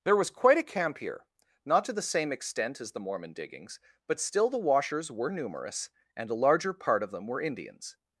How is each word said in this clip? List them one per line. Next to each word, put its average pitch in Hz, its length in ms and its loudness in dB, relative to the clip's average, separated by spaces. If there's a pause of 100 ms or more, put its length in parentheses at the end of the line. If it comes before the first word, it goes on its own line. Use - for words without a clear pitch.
There 202 120 6
was 190 140 2
quite 269 280 6
a 330 60 0
camp 170 340 -2
here - 280 -8 (400)
not 170 200 4
to 247 80 -6
the 202 80 -4
same 156 300 -2
extent 127 500 -4
as 110 100 -10
the - 80 -10
Mormon 95 340 -6
diggings, 78 460 -12 (280)
but 156 120 -2
still 214 300 2
the 262 80 -2
washers 151 540 2
were 120 200 -4
numerous, 95 580 -6 (260)
and 113 140 -8
a 117 60 0
larger 156 380 4
part 110 300 2
of 98 80 -8
them 98 160 -8
were 123 140 -4
Indians. 92 560 -8 (220)